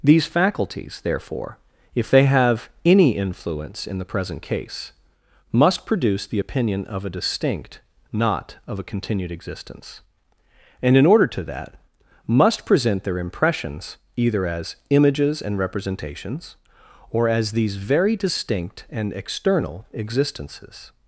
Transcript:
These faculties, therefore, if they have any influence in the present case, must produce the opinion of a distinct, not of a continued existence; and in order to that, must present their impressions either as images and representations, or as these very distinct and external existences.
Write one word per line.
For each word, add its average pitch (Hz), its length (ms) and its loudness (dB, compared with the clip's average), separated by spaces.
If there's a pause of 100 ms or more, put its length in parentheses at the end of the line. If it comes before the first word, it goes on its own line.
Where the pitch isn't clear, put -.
These 151 220 6
faculties, - 760 -4
therefore, - 560 -6 (340)
if - 160 -2
they 135 160 8
have 127 440 2 (140)
any 170 320 6
influence 82 720 -6
in 95 140 -6
the 92 100 -8
present 90 320 -6
case, - 520 -8 (580)
must 151 340 4
produce 123 400 0
the - 140 -4
opinion 101 480 -2
of 98 200 -8
a 95 60 -6
distinct, 90 680 -6 (320)
not 107 520 -2
of 104 140 -6
a 95 60 -8
continued 95 460 -6
existence; - 720 -14 (800)
and 127 140 4
in 135 100 8
order 196 220 6
to 95 160 -6
that, 71 320 -10 (520)
must 151 380 4
present 117 380 2
their 90 160 -2
impressions 87 760 -4 (180)
either 104 320 0
as 85 300 -6 (120)
images 143 520 4
and 98 180 -4
representations, 95 960 -6 (560)
or 117 160 0
as 113 260 0
these 110 220 0
very 147 400 0
distinct - 760 -4
and 107 240 -4
external 104 800 -4
existences. - 1000 -6 (140)